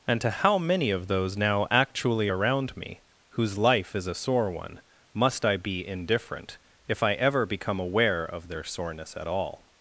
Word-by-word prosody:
And 120 -1 +2
to 115 - +1
how 195 - +4
many 175 - +1
of 95 -1 -3
those 95 0 -1
now 105 0 +2
actually 120 -4 +3
around 125 +8 0
me, - - -11 0.3
whose 110 -4 -2
life 110 -3 +3
is 95 -2 -4
a 85 - -4
sore 120 -7 0
one, 80 - -11 0.3
must 125 +3 +2
I 100 - +4
be 90 -1 -5
indifferent, 90 -3 -4 0.3
if - - -2
I 105 - +4
ever 135 +4 +2
become 100 -1 -4
aware 90 -1 +2
of 85 +1 -9
their 80 -3 -8
soreness 80 -3 -7
at - - -8
all? - - -5
105 Hz, 185 wpm, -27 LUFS, 95-125 Hz, 0.3 s, how